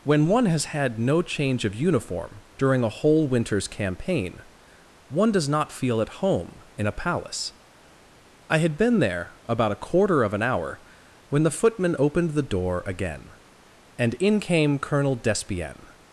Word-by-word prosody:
When 150 +2 +4
one 230 +5 +4
has 160 -5 +2
had 135 -7 -2
no 140 +9 +3
change 135 -7 -1
of 105 -3 -2
uniform 145 - -2 0.2
during 135 -2 +3
a 115 - +1
whole 155 +7 +3
winter's 110 -6 0
campaign, 95 - -4 0.7
one 200 - +2
does 190 -9 +1
not 150 +1 0
feel 120 -4 -1
at 110 - -2
home 190 -2 -1
in 105 - -3
a 105 - -1
palace. - - -4 1.0
I 160 - +4
had 160 -2 +1
been 225 -3 +4
there 90 - -2
about 115 -2 +1
a - - -4
quarter 175 - +3
of 105 - -1
an 105 - -2
hour 125 +2 -2 0.5
when 145 +2 +2
the 165 - +3
footman 180 -1 +1
opened 155 +5 +2
the 150 0 0
door 90 -7 -3
again, 90 -7 -7 0.6
and 120 0 +1
in 210 +8 +3
came 155 -7 +2
Colonel 140 -2 0
Despienne. 105 -7 -4
140 Hz, 165 wpm, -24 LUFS, 110-165 Hz, 1.0 s, When